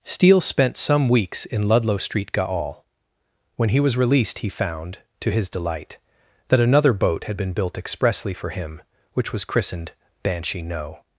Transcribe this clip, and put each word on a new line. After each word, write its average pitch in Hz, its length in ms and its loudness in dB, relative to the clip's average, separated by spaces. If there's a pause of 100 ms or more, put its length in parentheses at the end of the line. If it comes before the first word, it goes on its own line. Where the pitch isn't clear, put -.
Steele 185 380 6
spent - 360 0
some 147 320 2
weeks 117 360 2
in 107 220 -2
Ludlow 110 300 2
Street - 340 -4
gaol; 90 520 -4 (720)
when 113 140 0
he 123 100 2
was 139 180 2
released 127 420 2
he 107 100 -4
found, 85 500 -6 (200)
to 113 120 -2
his 98 180 0
delight, 82 500 -6 (480)
that 127 120 4
another 131 340 4
boat 92 320 0
had 104 120 -6
been 95 160 -4
built 92 240 -4
expressly 110 560 -2
for 90 160 -8
him, 78 320 -10 (320)
which - 180 -4
was 104 120 -4
christened 90 480 -2 (320)
Banshee 87 380 -4
No. 80 380 -8 (180)